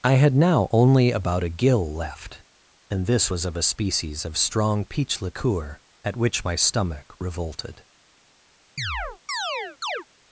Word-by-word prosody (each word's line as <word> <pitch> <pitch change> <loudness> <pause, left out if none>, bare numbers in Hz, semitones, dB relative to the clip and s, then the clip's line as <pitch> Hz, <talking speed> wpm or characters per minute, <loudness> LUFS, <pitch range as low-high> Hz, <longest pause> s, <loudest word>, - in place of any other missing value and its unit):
I 125 +2 +5
had 135 0 +6
now 165 +3 +4
only 125 +2 +6
about 90 -5 -1
a 85 - -2
gill 90 - +2
left, 80 -2 -10 0.5
and 95 -2 -3
this 110 -4 +3
was 90 0 -2
of 85 -2 -6
a 85 - -4
species 85 -4 0
of 80 -1 -10
strong 105 -2 +2
peach 140 -4 -3
liqueur 90 - -4 0.2
at - - -5
which 115 -2 0
my 85 -2 -3
stomach 80 -3 +1
revolted. 85 -3 -8
95 Hz, 135 wpm, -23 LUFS, 85-120 Hz, 0.5 s, had